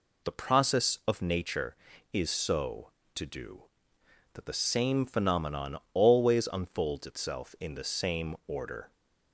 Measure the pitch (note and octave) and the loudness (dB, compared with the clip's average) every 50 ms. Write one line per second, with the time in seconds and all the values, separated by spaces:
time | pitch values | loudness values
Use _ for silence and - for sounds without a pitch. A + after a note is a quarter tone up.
0 | _ _ _ _ _ - - - - - B2+ C3+ C3+ - - B2+ - - - - | _ _ _ _ _ -8 -8 -8 -2 4 4 4 4 4 2 2 0 0 -4 0
1 | _ - G#2+ - F#2 F2 E2+ F2 E2+ - - D2 C2 B1 - _ - - - - | _ -2 0 0 0 0 0 0 0 -2 -4 -4 -4 -4 -10 _ -20 -20 -20 -20
2 | _ _ - G#2 E2+ D#2 - - - - F2+ D2+ C#2 B1+ G#1+ A1 A1 - _ _ | _ _ -2 -2 0 0 -2 -4 0 0 0 0 0 -4 -6 -10 -14 -18 _ _
3 | _ _ _ - E2 C#2 - C2+ A#1 G1+ - - - _ _ _ _ _ _ _ | _ _ _ -10 -10 -8 -10 -12 -12 -12 -16 -18 -20 _ _ _ _ _ _ _
4 | _ _ - _ _ _ _ - - - - - - - - A#2+ A#2+ C3 C3+ C3+ | _ _ -20 _ _ _ _ -14 -10 -8 -6 -4 -2 0 0 0 2 2 2 0
5 | C3 - - A2+ G2 F#2+ F2+ E2+ D#2 D2+ D2 C#2+ C#2 C#2 C#2+ C#2+ _ _ _ F#2 | 0 0 0 0 2 4 2 2 0 -2 -4 -6 -6 -6 -8 -10 _ _ _ 6
6 | G#2 A#2 B2 B2 A#2+ A#2+ A#2+ A#2 A2 - - F#2+ F2+ - _ - E2 D2+ C#2+ C2+ | 8 8 8 8 6 4 4 4 0 -2 -4 -4 -6 -4 _ -2 0 0 -2 -4
7 | - C#2 _ - - D#2 C#2+ B1+ B1+ - - _ F2 E2 C#2+ C2 - - - - | -8 -12 _ -8 -8 -6 -6 -8 -8 -12 -12 _ -10 -10 -8 -8 -8 -6 -6 -2
8 | - F#2 E2+ E2 E2 D#2+ D#2+ - _ - D2 C#2 B1 - C2 A1+ - - _ _ | -2 -2 -2 -2 -4 -6 -8 -10 _ -8 -8 -6 -6 -8 -10 -12 -12 -16 _ _
9 | _ _ _ _ _ _ | _ _ _ _ _ _